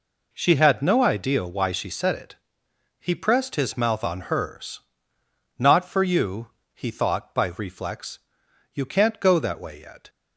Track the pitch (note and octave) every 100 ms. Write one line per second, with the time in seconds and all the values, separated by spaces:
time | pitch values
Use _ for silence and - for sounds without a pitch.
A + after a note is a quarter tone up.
0 | _ _ _ - - C#3 D3+ A#2 D3 B3
1 | A3+ G#2+ B2+ C3+ F2+ F#2 F#2+ F2+ F#2+ -
2 | F3+ - - - _ _ _ _ _ _
3 | - F3 - B3 B3+ - B2+ - A#2 A2
4 | F2+ F2+ - D#3 F#2 - - - _ _
5 | _ _ _ _ _ - C3 E3 - G3
6 | F#3+ F3 G2+ G2 A#2 _ _ _ A#2 -
7 | G#2 F#2 - - G2 F2 G2 - F2 G2+
8 | - - _ _ _ _ _ - C3 -
9 | A3 - F#3+ F3 A#2 D#2+ E2+ D2+ - -
10 | - _ _